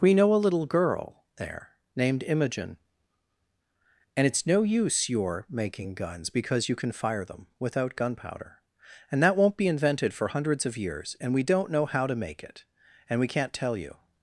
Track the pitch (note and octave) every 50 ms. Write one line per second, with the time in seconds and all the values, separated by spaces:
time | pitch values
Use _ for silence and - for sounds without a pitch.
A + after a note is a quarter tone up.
0 | F#3 F#3 G3 G3 G3+ G#3 G#3+ G#3 G#3 G3+ F3 E3+ D#3 C#3 - E3+ F3+ D#3 G#2 -
1 | - - - _ _ _ _ - - D#2+ E2 E2 - - _ _ _ _ _ B2+
2 | B2+ B2+ C3+ C3 B2 - D#3 D#3 D3 B2+ - - F2+ F#2 F2 _ _ _ _ _
3 | _ _ _ _ _ _ _ _ _ _ _ _ _ _ _ _ _ _ _ _
4 | _ _ _ C3+ C3+ C#3 - - - D#3+ F3+ G3+ A3 G#3 A3 A#3 A3 D#3 - -
5 | - - B2 A2 G2 F2+ E2+ F2+ - _ D#3 A#2 G#2+ G2+ - - G2 F#2+ F#2 F2+
6 | F2 E2+ F2 F2 E2 - _ B2 A2 - C3+ A#2+ - - B2 - - A#2+ A2 -
7 | - A2 A2+ G#2 F#2 - - G2+ G2 _ _ _ C3 A#2+ - C#3 B2+ B2+ - -
8 | A#2+ B2 B2 - - F#2 - - - - - _ _ _ _ _ - - - -
9 | - _ C#3+ C3+ D#3 F#3 G3 F#3+ G3 G3+ G3+ - G3+ F#3 D#3+ C#3+ D3+ D3 C#3+ C3
10 | C#3 G#2 - - A2 G2+ - D3 D3 D#3 D3+ C#3 - C3 A2+ A2+ G2+ F2 D2+ D2
11 | D#2 - - _ - B2 B2+ C3+ C3 C3 F#3 F#3 G3 - D#3+ D3+ D3+ - - C3+
12 | C3 C3+ C3 A#2 G2+ D#2+ D2+ - - - - - _ _ _ _ _ _ - -
13 | _ _ A#2 A#2+ C3 B2 - D3+ C3+ B2+ - - C#3 B2 A#2 G2 D#2 - - _
14 | _ _ _ _